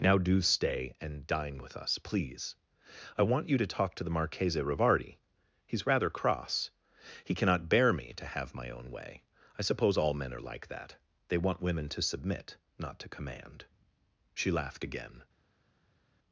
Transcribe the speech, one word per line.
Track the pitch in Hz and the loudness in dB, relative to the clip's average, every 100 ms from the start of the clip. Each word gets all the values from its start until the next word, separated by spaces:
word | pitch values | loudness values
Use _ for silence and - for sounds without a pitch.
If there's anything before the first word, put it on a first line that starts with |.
Now | 98 95 | 8 6
do | 90 95 | 6 4
stay | 87 - 78 65 65 - | 4 2 2 0 -6 -6
and | 80 73 69 | -6 -6 -2
dine | 78 73 69 | -2 -2 -8
with | - - | -10 -8
us, | - - | -6 -6
please! | - 104 69 - - - _ _ - - - - | -2 -2 -2 -8 -12 -14 _ _ -20 -18 -10 0
I | |
want | 101 131 180 | 2 2 2
you | 131 | 2
to | 101 | 2
talk | - 98 - | 0 -2 -2
to | |
the | 85 | -2
Marchese | 82 80 - 92 80 | 0 -2 0 0 2
Rivardi | 71 71 120 87 - - _ _ _ _ _ | 0 2 4 4 2 -16 _ _ _ _ _
he's | 107 - | -2 2
rather | 131 87 | 2 2
cross! | - 120 67 - - - _ _ _ - - - | 2 0 0 -2 -6 -6 _ _ _ -20 -18 -4
He | |
cannot | 92 98 87 85 | 2 4 4 4
bear | 110 127 | 6 6
me | 82 62 58 | 4 -4 -10
to | |
have | - 71 67 | -8 -6 -6
my | 64 60 | -8 -8
own | 58 64 | -10 -10
way! | 57 50 - _ _ - - | -10 -10 -16 _ _ -16 -4
I | |
suppose | 101 - 107 92 | -2 4 4 4
all | 78 | 2
men | 73 65 | 2 -4
are | 60 | -6
like | 60 57 - | -10 -12 -10
that! | - - - _ _ _ | -10 -12 -18 _ _ _
they | 87 | 0
want | 92 87 | 2 0
women | 90 82 76 | 0 0 -2
to | - | -2
submit, | - 69 90 - - - _ - | -4 -2 -2 -4 -6 -20 _ -10
not | 73 - | -10 -10
to | - - | -14 -8
command!" | 69 - - - - _ _ _ _ _ _ | -8 -8 -14 -18 -20 _ _ _ _ _ _
She | - - | -4 0
laughed | 82 69 - 71 | 0 -2 -8 -8
again. | 64 55 58 - _ _ _ _ _ _ _ _ _ _ | -6 -10 -18 -20 _ _ _ _ _ _ _ _ _ _